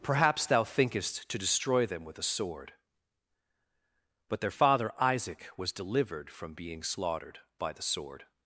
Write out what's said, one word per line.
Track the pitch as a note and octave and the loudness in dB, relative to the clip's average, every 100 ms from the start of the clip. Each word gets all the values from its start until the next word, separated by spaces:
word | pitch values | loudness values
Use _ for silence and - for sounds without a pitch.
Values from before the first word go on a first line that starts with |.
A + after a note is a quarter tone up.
Perhaps | - C#3 D#3 - - | 2 4 4 2 4
thou | B2 | 4
thinkest | A2 - B2+ G#2+ - - - | 4 2 2 2 -4 -8 -6
to | - | -4
destroy | F#2+ - C3+ B2+ | 0 0 2 2
them | A2+ E2+ | 2 -2
with | E2 D#2 | -8 -6
a | |
sword, | - - F#2+ D2+ C2+ _ _ _ _ _ _ _ _ _ _ _ _ _ _ _ _ | -4 -2 -4 -6 -12 _ _ _ _ _ _ _ _ _ _ _ _ _ _ _ _
but | A2 | -4
their | G#2 | -4
father | - C#3 C3+ A2 - | 4 6 6 2 2
Isaac | B2+ B2+ G2+ E2 - - | 2 2 -2 -10 -14 -6
was | F#2 | -6
delivered | - F#2 B2+ A2 D#2 C#2+ | -4 0 0 0 -4 -10
from | - E2 | -12 -10
being | D#2 E2+ E2 | -8 -8 -6
slaughtered | D#2+ - F2+ D#2+ C#2+ - _ _ | -6 -2 -2 -2 -6 -16 _ _
by | D#2+ | -8
the | D2+ | -6
sword. | - F2+ C#2+ C#2 - _ | -6 -4 -6 -12 -18 _